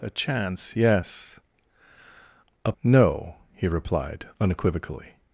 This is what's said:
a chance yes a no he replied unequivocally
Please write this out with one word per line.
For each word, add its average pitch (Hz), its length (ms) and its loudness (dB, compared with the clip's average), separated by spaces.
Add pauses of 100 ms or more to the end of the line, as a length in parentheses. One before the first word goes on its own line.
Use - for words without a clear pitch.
a 110 80 -8
chance 101 640 -4
yes 110 640 0 (1300)
a 107 60 0 (120)
no 117 540 4 (160)
he - 140 -4
replied 80 600 -4 (140)
unequivocally 85 760 -2 (180)